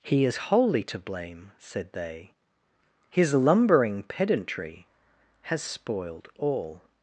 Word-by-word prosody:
He 135 -1 +3
is 125 - -3
wholly 225 +1 +4
to - - -8
blame, 90 0 -11
said - - -9
they. 85 +1 -10 0.8
His 175 -5 +3
lumbering 135 - +5
pedantry 90 - -3 0.5
has - - -3
spoiled 85 -3 -7
all. 135 - -4
100 Hz, 110 wpm, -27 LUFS, -, 0.8 s, lumbering